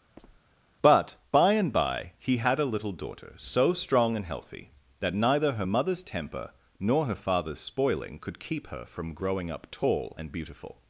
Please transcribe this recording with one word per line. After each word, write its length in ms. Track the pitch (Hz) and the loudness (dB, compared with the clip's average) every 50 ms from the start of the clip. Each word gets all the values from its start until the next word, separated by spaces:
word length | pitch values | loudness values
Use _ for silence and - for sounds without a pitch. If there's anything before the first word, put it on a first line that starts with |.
| _ _ _ - - - - _ _ _ _ _ _ _ _ _ | _ _ _ -20 -20 -20 -20 _ _ _ _ _ _ _ _ _
But, 360 | - 147 143 98 85 - - _ _ _ | 8 8 8 8 6 0 -12 _ _ _
by 220 | - 139 165 196 214 | 4 6 6 6 6
and 180 | 220 202 147 | 4 2 2
by, 420 | 107 82 73 65 64 57 53 - - | 2 2 2 2 -2 -4 -6 -10 -16
he 200 | _ - - 127 | _ -2 0 0
had 220 | 117 113 127 135 147 | 2 2 0 2 2
a 60 | 147 | 0
little 280 | 135 110 104 - 104 92 | 0 -2 -2 -2 -4 -6
daughter 420 | 82 - 58 - - - - - | -6 -8 -10 -10 -12 -16 -20 -16
so 380 | - - - - 123 131 165 180 | -10 -6 0 2 4 4 4 2
strong 420 | 175 - - 135 123 117 117 113 | -2 -2 2 4 4 4 4 0
and 80 | 107 95 | -2 -4
healthy 460 | 85 76 60 - - - 50 - - - - _ _ _ _ | -6 -8 -8 -8 -12 -16 -16 -16 -20 -20 -20 _ _ _ _
that 140 | 101 90 85 | -4 -2 0
neither 400 | 101 110 123 143 147 151 147 127 | 2 2 2 2 4 2 0 0
her 140 | 107 98 | 0 -2
mother's 400 | 90 101 120 151 185 180 175 - | 0 2 0 2 0 -2 -4 -6
temper 480 | - - 87 78 73 - 65 57 - _ _ _ _ _ _ | -6 -6 -6 -6 -6 -8 -10 -10 -10 _ _ _ _ _ _
nor 280 | 95 104 131 156 156 | 0 2 2 2 2
her 100 | 123 101 | 0 -4
father's 420 | - - 98 92 90 78 78 73 - | -4 0 0 0 0 0 -2 -6 -6
spoiling 600 | - - _ - 135 135 98 69 57 50 65 78 | -8 -6 _ 0 2 2 2 0 -4 -8 -12 -10
could 180 | - 101 87 - | -10 -10 -10 -10
keep 300 | - - 156 151 - - | -8 -8 -8 -8 -6 -8
her 160 | - 64 58 | -10 -10 -10
from 300 | - - - 82 82 78 | -10 -10 -8 -8 -8 -6
growing 360 | 80 95 95 95 95 87 85 | -4 -4 -2 -2 -2 -4 -6
up 160 | 78 - - - | -8 -8 -10 -14
tall 460 | - - - 135 98 76 60 50 - | -8 -2 0 0 2 0 -2 -6 -8
and 120 | - 80 76 | -10 -10 -8
beautiful. 520 | 73 82 78 - 67 - - - - _ _ | -8 -8 -8 -8 -12 -14 -14 -16 -16 _ _